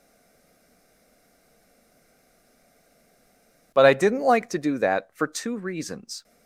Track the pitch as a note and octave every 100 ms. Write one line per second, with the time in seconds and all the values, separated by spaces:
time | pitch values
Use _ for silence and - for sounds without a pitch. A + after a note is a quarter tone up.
0 | _ _ _ _ _ _ _ _ _ _
1 | _ _ _ _ _ _ _ _ _ _
2 | _ _ _ _ _ _ _ _ _ _
3 | _ _ _ _ _ _ _ C3+ C3+ C3+
4 | G3 B3+ C#4 A#3 - F3 D3 C3+ G2+ F#2+
5 | - - D#3 - A3+ A#3+ F#3 F3 G#2 E2
6 | - - _ _